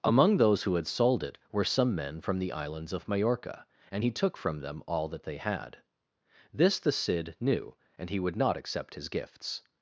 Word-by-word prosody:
Among 165 - +7
those 105 - +5
who 95 -3 +1
had 85 -2 -1
sold 125 +1 +3
it - - -7
were 105 -2 +1
some 125 +4 +3
men 70 +3 -5
from 95 +2 -1
the 95 0 -2
islands 80 +2 -6
of 95 - -5
Majorca, 110 +4 -1 0.2
and 100 +3 -3
he 120 +2 +2
took 195 - 0
from 75 -2 -3
them 75 +2 -9
all 80 -2 -1
that - - -10
they - - -7
had. - - -4 0.7
This 185 +6 +5
the 145 - +2
Cid 85 -9 -1
knew, 130 +1 0 0.2
and 90 - -8
he 100 +1 -2
would 90 -2 -2
not - - +3
accept - - -6
his - - -8
gifts. - - -6
100 Hz, 210 wpm, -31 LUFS, 80-120 Hz, 0.7 s, Among